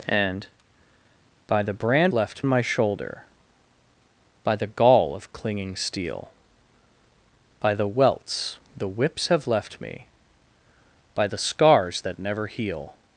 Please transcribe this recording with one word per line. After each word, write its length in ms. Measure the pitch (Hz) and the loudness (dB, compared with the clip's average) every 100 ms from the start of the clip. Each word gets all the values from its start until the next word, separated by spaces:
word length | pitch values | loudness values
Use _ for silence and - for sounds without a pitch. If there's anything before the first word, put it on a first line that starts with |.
| - | 0
And: 400 | 104 98 95 - _ _ _ _ _ _ _ _ _ | 0 2 -2 -8 _ _ _ _ _ _ _ _ _
"By 160 | - 107 | -2 0
the 140 | 104 | 0
brand 360 | 104 113 139 180 | -2 2 4 4
left 320 | 117 104 - | 2 -2 -2
my 160 | 139 127 | 0 0
shoulder, 640 | 117 - 107 101 - - - _ _ _ _ _ _ _ _ _ _ _ | 0 0 0 -2 -8 -12 -18 _ _ _ _ _ _ _ _ _ _ _
by 140 | - 107 | -2 -2
the 100 | 104 | -4
gall 480 | - 120 123 78 | 4 6 6 4
of 160 | 85 - | -4 -12
clinging 460 | - 113 104 95 92 | -8 -6 -4 -6 -8
steel, 560 | - 101 85 50 - _ _ _ _ _ _ _ _ _ _ _ _ _ | -8 -4 -6 -6 -12 _ _ _ _ _ _ _ _ _ _ _ _ _
By 140 | 107 | -2
the 120 | 104 104 | 0 -2
welts 720 | 113 131 - - - - - _ | 4 2 2 -6 -8 -8 -12 _
the 140 | - 98 | -8 -6
whips 400 | 101 143 - - | -2 -2 -2 0
have 180 | 170 131 | 0 2
left 320 | 107 - - | -2 -2 -14
me, 300 | 52 50 - _ _ _ _ _ _ _ _ _ _ | -14 -14 -18 _ _ _ _ _ _ _ _ _ _
by 140 | - 101 | -2 -2
the 80 | 101 | -2
scars 640 | - - 156 131 90 - | -6 4 6 6 4 -6
that 180 | 95 87 | -8 -6
never 280 | 98 104 107 | -4 -4 -6
heal 500 | - 107 80 69 - _ | -4 -4 -4 -10 -18 _